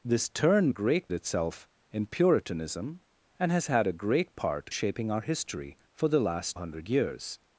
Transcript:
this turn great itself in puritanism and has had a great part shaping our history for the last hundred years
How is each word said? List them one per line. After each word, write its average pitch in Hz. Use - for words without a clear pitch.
this 117
turn 185
great 123
itself 82
in 107
puritanism 120
and 175
has 175
had 117
a 92
great 110
part 73
shaping 110
our 107
history 78
for -
the 147
last 87
hundred 82
years 101